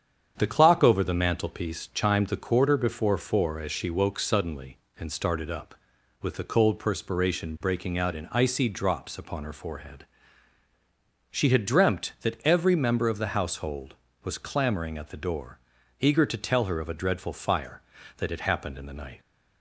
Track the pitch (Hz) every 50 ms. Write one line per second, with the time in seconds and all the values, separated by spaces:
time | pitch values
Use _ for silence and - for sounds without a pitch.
0 | _ _ _ _ _ _ _ - 107 101 - - 156 165 175 170 143 123 107 92
1 | 92 82 87 87 90 87 87 - - 87 - - 87 82 82 - - - _ -
2 | - 104 104 101 104 92 98 95 - - 117 123 135 135 147 127 120 110 - -
3 | 113 104 101 87 - - - 104 90 78 78 80 78 76 - - - 90 82 90
4 | 98 101 98 - - - 113 101 92 87 78 67 67 67 - _ _ _ _ -
5 | 85 78 - - - 90 85 80 78 78 85 78 78 _ - _ _ _ _ _
6 | _ _ _ _ - 92 - - 90 - - 113 110 110 104 - - 110 98 -
7 | - - 92 87 92 92 87 - - 82 80 - - 95 92 90 - 92 87 90
8 | 90 90 85 78 78 - - 120 131 127 - - 131 113 98 - 98 95 87 -
9 | - - - - 80 - - 80 73 76 73 - - 85 76 73 76 71 71 67
10 | - _ _ _ _ _ _ _ _ _ _ _ _ _ _ _ _ _ _ _
11 | _ _ _ _ _ _ - - - 131 123 123 104 95 120 170 196 151 98 85
12 | - - - _ - 117 - - - 151 170 175 160 185 180 165 131 120 120 117
13 | 120 113 107 101 110 98 - 107 92 85 - - - 78 73 69 67 67 - _
14 | _ _ _ _ _ 95 - - - - - 147 135 127 107 87 82 80 78 76
15 | 76 - - 78 82 90 82 76 65 62 - _ _ _ _ _ _ _ _ _
16 | - 143 147 160 151 - - 107 - - 127 127 110 95 87 80 78 78 80 78
17 | 92 92 92 90 - 85 76 - - - 95 78 67 62 - - _ _ _ -
18 | - - - - - 85 85 80 - - 87 82 - 82 69 67 69 69 69 71
19 | 69 65 62 - _ _ _ _ _ _ _ _